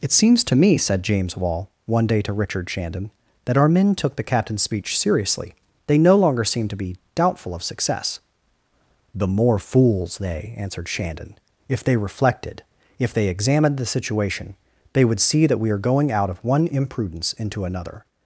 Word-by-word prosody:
"It 140 Hz, -, -4 dB
seems 235 Hz, +7 st, +7 dB
to 130 Hz, -, +1 dB
me," 165 Hz, +3 st, +6 dB
said 95 Hz, -2 st, 0 dB
James 95 Hz, -4 st, -2 dB
Wall 90 Hz, 0 st, -4 dB, 0.2 s
one 115 Hz, 0 st, +1 dB
day 110 Hz, -2 st, +1 dB
to 105 Hz, -, -5 dB
Richard 100 Hz, -3 st, -4 dB
Shandon, 95 Hz, +3 st, -7 dB, 0.3 s
"that 125 Hz, +2 st, 0 dB
our 145 Hz, +2 st, +6 dB
men 190 Hz, +4 st, +4 dB
took 145 Hz, -7 st, -3 dB
the 140 Hz, -, -5 dB
captain's 110 Hz, -5 st, -1 dB
speech 105 Hz, -1 st, -2 dB
seriously; -, -, 0 dB, 0.3 s
they 150 Hz, 0 st, +4 dB
no 180 Hz, +4 st, +7 dB
longer 155 Hz, -12 st, +3 dB
seem 110 Hz, +1 st, -1 dB
to 100 Hz, -1 st, -8 dB
be 90 Hz, -1 st, -8 dB, 0.2 s
doubtful 170 Hz, -, -1 dB
of 85 Hz, -, -10 dB
success." -, -, -3 dB, 0.9 s
"The 100 Hz, 0 st, -2 dB
more 110 Hz, +3 st, +2 dB
fools 110 Hz, -5 st, +2 dB
they!" 95 Hz, +4 st, -8 dB
answered 90 Hz, -4 st, -8 dB
Shandon. 80 Hz, -3 st, -7 dB, 0.3 s
"If -, -, -3 dB
they 130 Hz, -2 st, +2 dB
reflected, 100 Hz, -6 st, -2 dB, 0.3 s
if 120 Hz, -3 st, -2 dB
they 110 Hz, -3 st, +1 dB
examined 140 Hz, +10 st, +2 dB
the 125 Hz, -, -4 dB
situation, 105 Hz, -5 st, -3 dB, 0.4 s
they 130 Hz, -1 st, +5 dB
would 115 Hz, -3 st, 0 dB
see 155 Hz, +10 st, +5 dB
that 140 Hz, -, +1 dB
we 110 Hz, 0 st, -1 dB
are 105 Hz, -, 0 dB
going 135 Hz, +7 st, +1 dB
out 100 Hz, -4 st, 0 dB
of 90 Hz, +4 st, -12 dB
one 140 Hz, +7 st, +2 dB
imprudence 120 Hz, -, -3 dB
into 105 Hz, -2 st, -7 dB
another." 90 Hz, -2 st, -8 dB
110 Hz, 185 wpm, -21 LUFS, 95-135 Hz, 0.9 s, seems